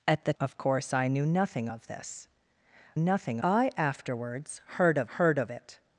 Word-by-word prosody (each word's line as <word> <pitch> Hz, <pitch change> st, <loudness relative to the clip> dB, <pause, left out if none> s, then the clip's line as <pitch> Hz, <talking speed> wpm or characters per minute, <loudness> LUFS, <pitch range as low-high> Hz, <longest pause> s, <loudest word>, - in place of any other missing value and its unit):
At 155 Hz, 0 st, +3 dB
the 150 Hz, -, +2 dB
of 135 Hz, -1 st, -3 dB
course, 135 Hz, 0 st, 0 dB
I 130 Hz, -1 st, +2 dB
knew 140 Hz, +2 st, +1 dB
nothing 165 Hz, -8 st, 0 dB
of 115 Hz, 0 st, -10 dB
this, -, -, -11 dB, 0.7 s
nothing 165 Hz, -9 st, 0 dB
I 230 Hz, +9 st, +4 dB
afterwards 135 Hz, -3 st, -4 dB, 0.2 s
heard 170 Hz, -5 st, +5 dB
of 125 Hz, -7 st, -1 dB
heard 165 Hz, -5 st, +4 dB
of 120 Hz, -3 st, -2 dB
it. 120 Hz, -, -14 dB
140 Hz, 170 wpm, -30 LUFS, 130-165 Hz, 0.7 s, heard